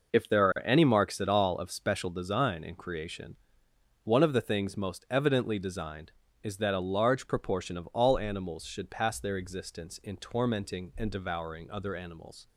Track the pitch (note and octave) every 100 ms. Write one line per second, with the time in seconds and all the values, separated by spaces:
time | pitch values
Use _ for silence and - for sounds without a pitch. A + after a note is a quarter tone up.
0 | _ A2+ - G#2 G2 - - C#3 D3+ G#2+
1 | F#2+ - G2 G#2 F#2+ E2+ F2+ - - G2
2 | F#2 F2 F2+ G#2 C3+ E2+ D#2 F2 - E2
3 | E2 - - - _ _ _ _ _ _
4 | - A#2+ D#3+ B2+ - G#2 G2 G#2 F#2+ -
5 | _ B2+ D3 C3 A2 G#2+ F#2+ F2+ D#2+ D2+
6 | D#2+ _ _ _ G#2+ F#2+ G#2 F#2+ F#2 F#2+
7 | A#2 C3 - - - F#2 - F2 E2 A#2
8 | B2 C3 G#2 G2 F#2+ D#2+ - - F#2 -
9 | A2+ - G2+ F#2+ F2+ F#2 - - E2 -
10 | - G2 - A#2 B2 G#2+ G2+ F#2 F2+ -
11 | G#2+ F#2+ F#2 E2+ E2 D#2+ E2+ G#2 G2 F2
12 | F2 E2 D#2+ - -